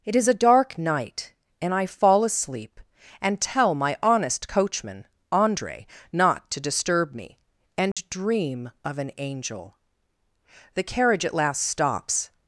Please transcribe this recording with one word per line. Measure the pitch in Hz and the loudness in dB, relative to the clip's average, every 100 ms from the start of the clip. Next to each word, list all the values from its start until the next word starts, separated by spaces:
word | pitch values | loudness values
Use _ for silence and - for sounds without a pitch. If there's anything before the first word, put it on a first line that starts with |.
It | - | 2
is | 233 240 | 2 2
a | 214 240 | 4 6
dark | 247 262 - | 6 4 -4
night, | 165 151 117 - - _ _ _ | 0 0 -2 -10 -14 _ _ _
and | 175 | -2
I | 185 | -2
fall | 190 - 202 196 | -4 2 4 6
asleep | 226 - - 127 107 - - _ - - | 2 -2 -6 -8 -12 -20 -20 _ -20 -4
and | 196 202 | -4 -2
tell | - 269 226 | -2 2 4
my | 147 143 - | 4 0 2
honest | 220 226 139 - - | 2 2 0 -6 -2
coachman, | 202 196 - 101 98 - _ _ | 0 0 -2 -10 -16 -20 _ _
Andre, | 180 220 202 92 65 - - - | 2 2 0 -6 -12 -18 -20 -8
not | 170 180 - _ | 2 2 2 _
to | - | -8
disturb | 143 - - 175 160 | -4 -4 0 0 0
me, | 120 90 _ _ _ _ - | -6 -16 _ _ _ _ -4
and | 190 - - | -4 -4 -10
dream | 185 202 226 156 123 120 _ | -6 -2 -2 -2 -6 -12 _
of | 143 143 | -8 -6
an | 139 - | -8 -8
angel. | 139 135 123 107 85 _ _ _ _ _ _ _ _ - _ | -8 -8 -10 -10 -14 _ _ _ _ _ _ _ _ -20 _
The | - | -8
carriage | 185 247 247 196 | -6 0 2 2
at | 170 | 0
last | 165 151 135 | 0 0 0
stops | - - 143 104 - - - _ | -6 0 0 0 -4 -6 -6 _